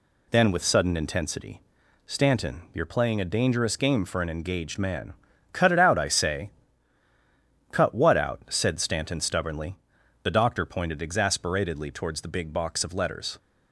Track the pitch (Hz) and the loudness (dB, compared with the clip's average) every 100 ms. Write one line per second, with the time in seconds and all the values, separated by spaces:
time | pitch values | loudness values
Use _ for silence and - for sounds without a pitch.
0 | _ _ _ 117 113 87 - 110 90 85 | _ _ _ 4 4 2 2 4 4 0
1 | 76 92 82 - - - _ _ _ _ | -2 -2 -4 -8 -10 -18 _ _ _ _
2 | - - 139 123 80 80 - - 80 - | -12 0 2 2 -2 -8 -10 -8 -4 0
3 | 120 107 90 107 127 120 117 - 135 131 | 0 0 0 0 2 2 -2 0 0 0
4 | 87 92 85 82 82 90 78 - 95 82 | 0 -2 -2 -4 -4 -4 -4 -4 -4 -4
5 | 53 - _ _ _ - 180 175 180 87 | -8 -16 _ _ _ 2 4 6 6 4
6 | 73 - 82 71 104 _ _ _ _ _ | 2 0 0 -2 -8 _ _ _ _ _
7 | _ _ _ _ _ _ _ - 156 107 | _ _ _ _ _ _ _ 0 0 4
8 | 160 87 71 58 - - 104 78 - 80 | 4 4 0 -6 -6 -2 0 -2 -2 -2
9 | 78 82 - 85 80 76 78 95 _ _ | -2 -4 -2 -2 -2 -6 -8 -10 _ _
10 | _ _ - 95 117 - 82 - 85 76 | _ _ 0 2 2 0 -4 -2 -4 -4
11 | 80 95 98 - 87 95 90 73 73 - | -4 0 0 0 -2 -2 -2 -4 -8 -6
12 | 85 78 82 90 80 80 82 - - 92 | -6 -6 -6 -6 -4 -4 -4 -4 -6 -2
13 | 87 50 - - _ _ _ | -4 -4 -10 -12 _ _ _